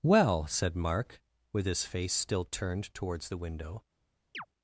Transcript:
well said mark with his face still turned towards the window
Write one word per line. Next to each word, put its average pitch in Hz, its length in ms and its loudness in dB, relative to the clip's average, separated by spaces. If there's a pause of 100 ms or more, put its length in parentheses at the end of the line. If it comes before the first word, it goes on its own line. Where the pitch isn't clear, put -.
well 139 440 6
said 87 280 0
mark 87 460 -2 (320)
with 98 140 2
his 90 180 0
face 90 280 -4
still 90 320 0
turned 95 500 -4
towards 90 340 -6
the 95 100 -6
window 82 460 -8 (800)